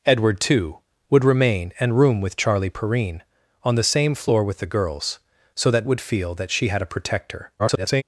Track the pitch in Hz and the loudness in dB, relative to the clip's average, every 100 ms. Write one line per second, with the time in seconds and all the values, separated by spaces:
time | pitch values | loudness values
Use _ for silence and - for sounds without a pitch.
0 | 147 123 110 98 - 131 80 - _ _ | 4 4 2 0 0 0 0 -10 _ _
1 | _ 139 131 131 127 98 87 - 123 117 | _ 4 4 4 2 0 -6 -4 0 4
2 | 143 107 98 - 117 101 95 - 107 120 | 4 2 -2 -2 0 0 -2 -4 -2 -2
3 | 101 82 _ _ _ _ 123 117 110 147 | -2 -8 _ _ _ _ -2 0 2 0
4 | 147 143 - 113 101 95 92 107 90 73 | 0 -2 0 2 0 -4 -4 -2 -4 -4
5 | - - _ _ _ - 135 117 113 127 | -8 -10 _ _ _ -2 0 2 0 -4
6 | - 104 90 87 92 - 117 101 92 - | -2 -4 -4 -6 -6 -4 -2 -2 -4 -8
7 | - 104 - - - _ 104 95 95 135 | -4 -6 -6 -18 -18 _ -2 -2 -2 -2